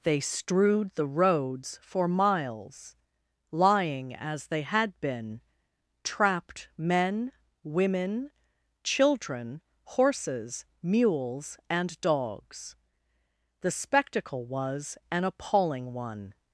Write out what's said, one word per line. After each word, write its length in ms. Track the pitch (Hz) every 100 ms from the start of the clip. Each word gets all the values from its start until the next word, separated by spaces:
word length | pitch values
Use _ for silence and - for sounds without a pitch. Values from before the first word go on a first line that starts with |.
They 160 | 170 151
strewed 720 | - - - 185 202 208 202
the 100 | -
roads 720 | 143 143 185 165 131 131 127 -
for 260 | - 190 175
miles, 880 | 185 202 185 131 110 104 - - _ _ _ _ _ _
lying 640 | 160 190 208 170 135 131
as 320 | - 151 151 -
they 160 | 156
had 360 | 139 214 220 -
been 420 | 147 120 110 113 _ _ _ _ _ _
trapped 680 | - - 202 180 - - - -
men, 540 | 165 180 185 208 247 _ _ _
women, 680 | 156 160 190 185 185 220 277 _ _ _ _ _
children, 760 | - - 277 277 - 127 117 151 _ _
horses, 840 | - - 262 269 - 127 113 - - _
mules, 760 | 170 220 233 151 123 131 147 - _
and 300 | 170 180 -
dogs. 760 | 175 147 120 98 _ - - - _ _ _ _ _ _ _ _
The 100 | 180
spectacle 760 | - - 277 - 226 - 131 120
was 520 | 135 135 139 147 - _
an 140 | 175 185
appalling 680 | - - 202 175 127 123
one. 420 | 123 120 107 98 - _